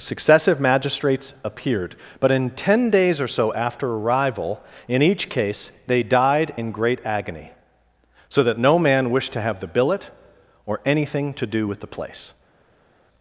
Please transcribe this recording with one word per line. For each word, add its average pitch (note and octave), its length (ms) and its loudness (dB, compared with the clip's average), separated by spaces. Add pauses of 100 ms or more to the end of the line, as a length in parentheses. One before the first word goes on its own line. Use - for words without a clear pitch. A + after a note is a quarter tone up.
Successive D#3+ 580 4
magistrates C3+ 840 0
appeared, G#2 520 -4 (240)
but C3 120 4
in C3 180 0
ten A#3 400 0
days F3+ 320 2
or C3 60 -2
so A2+ 260 0
after A#2+ 340 -4
arrival, A2+ 720 -2 (280)
in B2+ 160 2
each F3+ 260 2
case G#2 420 -4 (140)
they B2 160 2
died C3+ 540 2
in A2+ 160 -6
great A#2 340 -2
agony, F#2+ 460 -6 (800)
so C#3 160 2
that A#2 120 2
no C#3 220 4
man C3+ 320 2
wished B2+ 220 -2
to A#2 80 -6
have G#2 180 -4
the F#2+ 80 -8
billet C3 420 -2 (580)
or G#2 180 -4
anything C#3+ 480 -2
to B2+ 140 -6
do G#2+ 200 -2
with G2+ 160 -6
the - 80 -14
place. - 480 -14 (840)